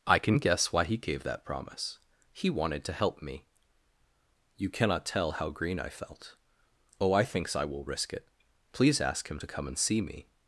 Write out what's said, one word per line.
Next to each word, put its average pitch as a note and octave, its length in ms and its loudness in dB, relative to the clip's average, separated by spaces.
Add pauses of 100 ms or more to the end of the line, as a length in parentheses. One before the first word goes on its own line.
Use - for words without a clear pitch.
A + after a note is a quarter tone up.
"I F#2 120 8
can G#2+ 200 4
guess - 320 2
why E2+ 120 4
he D#2 140 0
gave C#2 260 -4
that - 220 -6
promise. - 540 -8 (340)
He - 160 0
wanted D#2 360 0
to F#2 80 -4
help - 280 0
me. C#2 240 -10 (1120)
You G2 120 -2
cannot F#2+ 360 2
tell E2+ 260 0
how D#2 180 -4
green E2 300 -2
I - 100 -6
felt. - 460 -14 (640)
Oh, F#2+ 140 4
I G2+ 100 6
thinks F2 320 -2
I C#2+ 100 0
will C#2+ 180 -6
risk C2+ 300 -4
it. - 140 -10 (440)
Please C#3 280 4
ask - 300 -2
him D2+ 100 -6
to - 100 -8
come - 200 -6
and C2+ 100 -6
see A2 240 2
me." - 280 -8 (180)